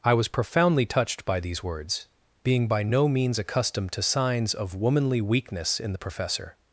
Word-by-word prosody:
I 120 0 +6
was 115 -1 +2
profoundly 140 - +3
touched 120 0 -1
by 95 -1 0
these 85 -1 -6
words, 80 -4 -4 0.4
being 125 -2 +2
by 110 -2 +1
no 125 +8 +3
means 130 -4 +1
accustomed 105 -3 -2
to 100 - -5
signs 120 -2 +2
of 100 -4 -6
womanly 125 +4 +2
weakness 115 +5 0
in 110 -3 -5
the 95 - -5
Professor. - - -5
115 Hz, 180 wpm, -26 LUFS, 100-130 Hz, 0.4 s, I